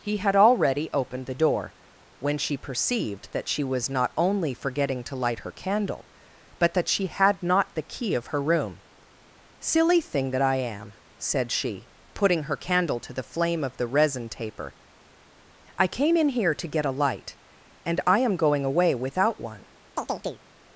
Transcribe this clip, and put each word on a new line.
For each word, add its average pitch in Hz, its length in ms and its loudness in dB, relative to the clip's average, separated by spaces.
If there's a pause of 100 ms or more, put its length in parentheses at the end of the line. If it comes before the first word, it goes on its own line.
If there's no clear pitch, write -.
He 208 160 -2
had 196 180 0
already 175 580 6
opened 131 340 -2
the 131 80 -6
door, 127 400 2 (420)
when 147 220 -2
she - 180 -2
perceived 131 760 -2
that 127 140 -4
she - 160 -2
was 131 260 -2
not 131 280 0
only 175 380 0
forgetting 131 500 -2
to - 100 -8
light 123 240 -2
her - 120 -10
candle, 196 580 -4 (480)
but 175 160 2
that 180 140 0
she - 180 -2
had 196 380 2
not 185 320 0
the 156 80 -4
key 208 320 -4
of 120 120 -2
her 147 140 -2
room." 139 400 0 (760)
Silly 330 420 4
thing 135 300 -2
that 127 100 0
I 135 140 4
am," 107 400 -6 (240)
said 127 320 -2
she, 104 400 -4 (240)
putting 180 280 2
her 143 140 -4
candle 175 420 0
to - 140 -12
the 131 160 -6
flame 170 340 0
of 135 140 -6
the 123 100 0
resin 135 400 2
taper," 107 460 -8 (1040)
I 185 80 4
came 311 320 0
in 311 120 2
here 208 260 0
to - 120 -8
get 151 180 -2
a 135 60 0
light, 131 440 -4 (500)
and 170 220 0
I 190 120 4
am 220 220 0
going 147 240 2
away 151 300 2
without 175 440 0
one." 107 280 -10 (1080)